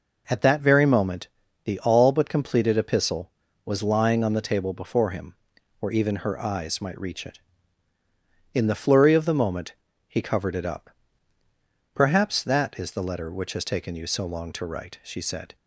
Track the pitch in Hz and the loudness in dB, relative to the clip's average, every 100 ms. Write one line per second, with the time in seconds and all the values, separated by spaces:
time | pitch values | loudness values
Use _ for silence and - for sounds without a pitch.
0 | _ _ - 123 135 147 139 139 143 120 | _ _ -6 2 2 4 6 6 6 4
1 | 95 90 - _ _ _ - 95 117 117 | 2 -4 -10 _ _ _ -6 -2 4 6
2 | 127 139 147 151 - 120 113 110 - 110 | 6 4 -2 -2 0 0 2 0 0 -2
3 | - 82 87 _ _ _ - 101 104 107 | 0 -4 -8 _ _ _ -6 -4 0 2
4 | 113 113 113 107 - 104 95 92 90 123 | 2 2 0 -2 -2 -2 -2 -8 -2 0
5 | 104 85 82 _ _ _ _ _ 104 110 | 0 -4 -12 _ _ _ _ _ -4 0
6 | 104 101 107 85 110 98 80 - 98 - | 0 -2 -4 -4 -4 -4 -6 -6 -8 -8
7 | 95 85 - - _ _ _ _ _ _ | -10 -10 -14 -18 _ _ _ _ _ _
8 | _ _ _ _ _ 135 110 101 - 135 | _ _ _ _ _ -2 0 -2 4 8
9 | 143 160 156 151 107 90 82 _ _ _ | 8 6 2 0 0 -2 -8 _ _ _
10 | _ 117 - 107 95 90 87 78 _ _ | _ -6 -2 -2 -2 -4 -6 -10 _ _
11 | _ _ _ _ _ _ _ _ _ - | _ _ _ _ _ _ _ _ _ 0
12 | 139 185 208 - - 139 135 - 87 - | 2 2 0 -4 -2 -2 -2 -8 -8 -6
13 | 92 87 80 92 90 92 - 92 95 82 | -6 -6 -8 -8 -8 -6 -4 -6 -6 -10
14 | 82 - 92 85 82 - 87 80 92 - | -6 -6 -4 -6 -8 -10 -8 -8 -12 -18
15 | - - - 85 - - | -12 -6 -6 -6 -12 -20